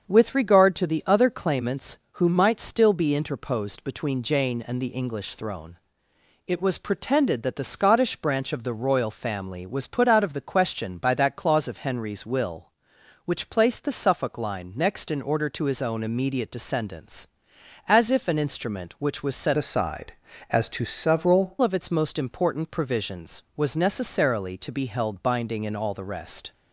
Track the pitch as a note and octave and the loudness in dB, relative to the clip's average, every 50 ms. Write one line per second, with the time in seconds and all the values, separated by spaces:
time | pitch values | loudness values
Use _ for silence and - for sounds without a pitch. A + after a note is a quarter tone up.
0 | _ - F3+ A3 A#3 - - C4+ B3 - G#3 F#3+ F#3+ F#3+ F3 - F#3 D3+ D#3+ D#3+ | _ 6 6 6 6 6 2 -2 4 8 8 8 8 8 4 2 -2 0 0 -2
1 | - - G3 G#3 B3 B3+ B3 - - F3 C#3+ C3 A2+ A#2+ C3 C3+ - - - _ | 4 4 4 6 6 2 2 -2 -2 0 0 0 0 -2 -4 -4 -8 -12 -16 _
2 | _ _ _ - F3+ F3 F3 F3+ F#3 G#3+ A#3 - - - - - A3+ G#3+ G3+ D#3 | _ _ _ 2 2 4 4 4 4 4 2 0 -8 -6 2 4 4 4 6 4
3 | E3+ D3 C#3+ C#3+ D#3 - C#3+ - - - C3 A2 G#2 G#2 - - _ C#3+ - - | 0 0 2 0 -2 -4 -6 -8 -2 -2 -2 -2 -2 -4 -8 -8 _ -10 -8 -4
4 | - D3 C3+ B2+ A#2 - D#3 C#3 C3+ B2+ A#2+ A#2 A#2 - B2 B2 C3 B2 - B2+ | -4 -2 -2 -2 -2 0 0 2 2 0 -2 -4 -4 -4 -4 -4 -4 -4 -4 -4
5 | B2+ B2 A2+ G#2+ G2 - - - A2+ G#2+ G2 E2 D#2+ E2 F2 _ _ _ _ _ | -4 -4 -4 -6 -6 -8 -10 -8 -8 -8 -6 -8 -10 -14 -18 _ _ _ _ _
6 | _ _ _ _ _ _ _ _ _ - F3+ E3+ F#3 F#3+ F3 - - - G3 - | _ _ _ _ _ _ _ _ _ -4 -4 0 0 -2 -2 -2 -4 -4 -4 -4
7 | - - C4+ D4+ C#4+ A3 C#3+ A#2 A2 C3 - - C3 - - - G3+ G3 A3 A#3 | 0 2 2 4 4 2 0 0 -2 -4 -4 -4 -8 -8 -4 2 4 4 4 4
8 | C4 - - _ - D#3 C3+ C3+ C#3 - D#3 B2+ A2+ B2 A#2 G#2+ B2 C3+ C3+ C3 | 2 -2 -2 _ -2 -2 0 0 -2 -4 -6 -4 -4 -6 -4 -2 0 2 2 2
9 | A#2 A2 - - - A#2 G#2+ G2+ F#2+ F#2+ F#2 F2+ F2+ F#2+ A#2 C#3 - - - - | 2 -2 -4 -4 -4 -4 -4 -4 -6 -6 -8 -8 -10 -6 -6 -6 -8 -4 0 2
10 | B3 A#3+ A3+ G#3+ G3+ E3 C#3 C#3+ _ - - F#3+ F#3 - - - A2+ F#2+ F#2 F2 | 4 6 6 4 4 0 -4 -8 _ 0 2 2 2 2 0 -6 -6 -6 -6 -2
11 | - B2+ B2+ C#3 C#3 C#3 - - - E3+ D3+ D#3 D3 C3 A2 - - C#3 B2+ B2 | 0 0 2 2 2 0 0 -2 0 2 2 2 0 -2 -10 -6 -4 -4 -4 -2
12 | A2 G#2+ G#2 F#2+ - G#2+ B2 C3 A#2 F2+ E2 E2 - _ _ _ _ _ _ _ | -4 -6 -6 -8 -6 -4 -2 -2 -2 -2 -4 -10 -14 _ _ _ _ _ _ _
13 | _ - _ _ _ - F3 - - _ - A3+ A3 B3 A3+ - _ D4 - - | _ -20 _ _ _ -4 -4 -4 -4 _ 2 4 4 4 2 -2 _ -6 -6 0
14 | - G3+ F3 - - A#2 - - A#2 G#2 G2 F#2 F2+ F2+ F#2+ B2 D#3+ G3+ - - | 2 2 2 2 -2 -6 -6 -6 -6 -4 -4 -6 -10 -10 -4 0 0 0 -2 -4
15 | - - D#3 C#3+ - C#3 D3+ D3+ D3+ D3 - - D#3 C#3 C3 - C3+ A#2 A2+ A2+ | -6 -4 -4 -4 -2 -2 -2 -2 -2 -4 -4 -2 -2 -2 -2 -2 -2 -2 -2 -2
16 | A2 A2 A2+ B2 C3 C3+ C3+ B2+ A2+ - - A#2+ - - C#3+ B2 A2 G2 - D#2+ | -2 -2 -2 -2 -2 0 0 -2 -4 -4 -8 -10 -6 -4 -4 -4 -4 -6 -10 -14
17 | - - - - - _ _ _ _ _ _ _ - - - - _ - G#3 A#3 | -14 -16 -18 -18 -18 _ _ _ _ _ _ _ -20 -20 -20 -16 _ 4 4 4
18 | A#3 G#3+ C4 C4 - - D#3 D3+ D3+ C#3+ - - - A#2+ G#2 F#2+ F2+ E2+ - _ | 6 4 0 0 0 0 0 0 0 -2 -4 -6 -6 -6 -6 -6 -8 -10 -10 _
19 | C#3+ D3 - - - C#3 C3+ - - D#3+ C3+ D3 C#3+ - - B2 F2+ D#2+ C#2+ - | -4 -4 -4 -2 -6 -6 -6 -2 -2 0 0 0 0 0 0 0 0 -2 -4 -8
20 | - - - _ _ - - - - _ - A#2 A#2 - - - A#2+ - - - | -12 -16 -18 _ _ -20 -20 -20 -8 _ 0 0 0 0 -2 -2 -2 0 0 0
21 | - E3 D#3+ E3 - F3+ F3+ F#3+ F#3+ F#3 - - C4 G#3+ F#3+ F3+ - - E3+ D#3+ | 2 2 2 4 4 4 6 6 4 0 0 0 0 2 2 -2 -2 0 0 0
22 | D#3 C#3+ - - C3+ B2 - - F3+ E3 - C#3+ D#3+ - - - D3 B2 B2+ A2 | 0 0 -2 -4 -4 -4 -2 0 0 0 0 -2 -6 -4 -4 -4 -2 0 0 -2
23 | G2+ - G2 F2 E2 - - - _ _ _ - D3+ C3+ - D#3 E3+ G3+ - - | -2 -4 -8 -10 -10 -14 -16 -18 _ _ _ -2 -2 -2 0 0 0 0 0 -2
24 | A#3+ - - - D#3+ C3+ A#2+ G#2 F#2+ F#2 F#2 F#2 - - A#2 C3+ C3+ A#2+ G2 B2+ | -6 -4 0 2 2 2 2 0 -2 -6 -6 -8 -8 -6 -4 -4 -4 -4 -2 -2
25 | A2+ A2 G2+ F#2 - B2+ B2 A#2+ A#2 A2 A#2 G#2+ G#2+ G#2+ G#2+ G#2 A2 G#2 G2 - | -2 -2 -2 -2 -2 0 0 0 -2 -4 -4 -4 -4 -4 -4 -4 -4 -4 -4 -6
26 | F#2+ G2 G2 E2 D#2+ - - - - - _ _ _ _ | -8 -8 -8 -10 -10 -10 -14 -14 -14 -16 _ _ _ _